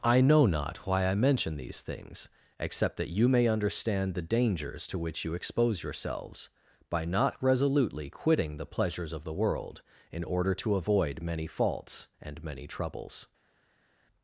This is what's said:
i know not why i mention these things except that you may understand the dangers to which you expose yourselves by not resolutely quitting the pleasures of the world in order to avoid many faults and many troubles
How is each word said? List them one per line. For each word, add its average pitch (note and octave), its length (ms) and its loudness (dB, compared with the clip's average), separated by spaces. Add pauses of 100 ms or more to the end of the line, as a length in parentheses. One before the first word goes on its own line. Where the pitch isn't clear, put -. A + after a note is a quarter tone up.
i A#2+ 160 4
know C#3 280 8
not D2+ 400 0
why F#2+ 180 2
i F#2+ 80 2
mention A2 440 2
these C2 240 -6
things - 460 -8 (320)
except - 380 0
that E2+ 140 -4
you G#2+ 180 4
may B2 180 4
understand G2+ 680 0
the F2+ 80 -2
dangers F2+ 640 0
to - 100 -2
which E2 260 -4
you E2 120 -2
expose A2+ 480 0
yourselves B1+ 680 -6 (400)
by E2 160 -2
not G2 340 0
resolutely C3 720 2
quitting F2 480 0
the D2 80 -4
pleasures F2 480 -2
of D2+ 120 -8
the D#2+ 80 -4
world G2 500 -2 (280)
in E2+ 120 -6
order F2+ 320 2
to - 180 0
avoid F2 480 2
many E2 240 -2
faults - 640 -4 (120)
and D2 240 -10
many C#2+ 220 -8
troubles D2+ 600 -8 (960)